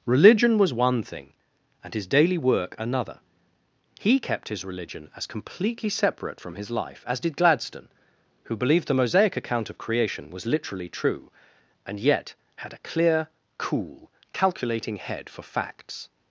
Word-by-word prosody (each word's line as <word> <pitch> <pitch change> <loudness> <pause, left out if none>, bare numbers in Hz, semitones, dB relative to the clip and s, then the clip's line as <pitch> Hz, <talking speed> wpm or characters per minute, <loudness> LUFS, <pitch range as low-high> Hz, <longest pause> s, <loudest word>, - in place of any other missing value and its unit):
Religion 215 - +8
was 195 -8 +4
one 125 -1 +2
thing 70 -7 -12 0.5
and - - -12
his 105 -4 -4
daily 155 - +5
work 130 - +1
another. 120 +2 -3 0.8
He 240 +6 +5
kept 270 - -4
his 100 -3 -5
religion 90 -5 -9
as - - -6
completely 215 +2 -4
separate 205 - -1
from 85 -1 -11
his 105 +4 -9
life 120 - -5
as 125 0 -2
did 165 -1 -3
Gladstone, 165 -8 +2 0.6
who 115 - -4
believed 150 +9 +3
the 140 - +2
Mosaic 180 - +4
account 115 -3 -2
of - - -12
Creation 115 -10 -2
was 95 +5 -9
literally 95 - -2
true, - - -3 0.6
and 100 +1 -7
yet 145 +7 +2 0.2
had - - -10
a - - -16
clear, 160 -1 +1 0.3
cool, - - -5 0.2
calculating 120 - -1
head 95 - -8
for - - -14
facts. - - -7
125 Hz, 155 wpm, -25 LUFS, 105-170 Hz, 0.8 s, Religion